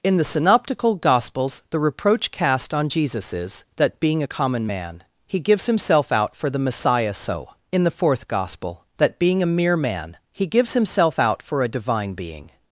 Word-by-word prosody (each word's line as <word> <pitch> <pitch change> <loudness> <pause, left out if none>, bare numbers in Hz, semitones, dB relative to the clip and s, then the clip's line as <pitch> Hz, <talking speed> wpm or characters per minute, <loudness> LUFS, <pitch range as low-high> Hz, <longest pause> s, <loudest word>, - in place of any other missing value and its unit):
In 190 0 +3
the 160 - +3
synoptical 225 - +3
gospels 130 - 0
the 160 - -2
reproach 205 - +1
cast 130 +2 0
on 150 0 0
Jesus 135 -9 -3
is, 90 +2 -8
that - - +1
being 155 -1 +1
a - - -1
common 130 -6 -2
man, 90 -4 -7 0.2
he 190 - -3
gives 210 +4 +2
himself 190 - +2
out 105 -1 +1
for 145 - -3
the 140 - -3
Messiah; 120 -4 0
so - - -7 0.2
in 185 -1 +2
the 170 - +4
fourth 155 -7 0
gospel, 90 -4 -5
that - - +2
being 180 +1 +3
a - - +2
mere 175 0 +2
man, 90 - -4
he 195 - -2
gives 235 +7 +2
himself 180 - +2
out - - +2
for 140 -3 -2
a 125 - +1
divine 110 -5 -3
being. 80 -4 -12
140 Hz, 190 wpm, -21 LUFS, 110-175 Hz, 0.2 s, the